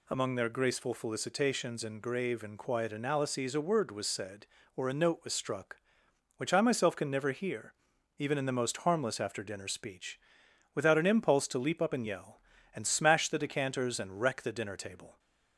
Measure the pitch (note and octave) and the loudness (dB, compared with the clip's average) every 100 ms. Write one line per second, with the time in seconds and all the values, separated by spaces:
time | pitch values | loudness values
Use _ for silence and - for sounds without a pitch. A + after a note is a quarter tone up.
0 | - C3 C3 B2 A#2 A#2+ C3 - B2+ A2+ | -4 -2 0 0 -2 2 0 0 -6 -4
1 | A#2 A2 - - C#3 B2+ B2+ A#2 A2 G#2+ | -4 -4 -6 0 0 0 -6 -8 -8 -8
2 | A#2+ B2 B2 A#2 G#2+ G#2 - A#2 A2+ G#2+ | -6 -2 -2 -4 -6 -10 -4 -2 -2 -4
3 | B2 D3+ D3 - C3 D3 D#3 A3 D3+ G#2 | -2 0 0 -2 -2 -2 0 0 0 -4
4 | G2 - F#2+ G2+ - _ _ - C3 C#3 | -4 -4 -8 -12 -20 _ _ -4 -2 2
5 | E3+ E3 A#2+ - - G2+ - - _ _ | 2 2 -4 -6 -4 -8 -8 -20 _ _
6 | _ _ _ _ B2+ F#3 A#3 A3+ F3 - | _ _ _ _ 2 4 6 4 2 2
7 | D3+ C3+ C#3 C3 F#3+ A2+ A2 _ _ _ | -2 0 0 -2 -4 -6 -10 _ _ _
8 | _ _ C#3+ D3 C3+ B2+ A#2+ - F3 E3+ | _ _ 0 0 0 0 0 2 2 2
9 | A#2+ - G#2 - G2 G2+ G2 - G#2+ F#2 | 0 -2 -4 -4 -8 -8 -8 -8 -10 -12
10 | - - _ _ _ _ _ - D#3 D#3 | -14 -16 _ _ _ _ _ 2 6 6
11 | F3 A3 F#3+ C#3 - C3 C#3 E3+ E3 C#3 | 6 4 6 4 4 -2 -2 0 -2 -2
12 | A2 F#2+ G2 - _ - _ - A2 - | -4 -6 -10 -20 _ -20 _ -8 -2 4
13 | D#3 D#3+ - D#3 D3 D3+ C3+ C3+ B2+ A#2+ | 6 6 4 -2 -2 -2 -2 0 -2 -2
14 | F#2+ F#2+ B2+ - B2 A2+ G#2 F#2 G2 F2+ | -6 0 0 2 -6 -4 -6 -6 -12 -14
15 | - _ _ _ _ | -20 _ _ _ _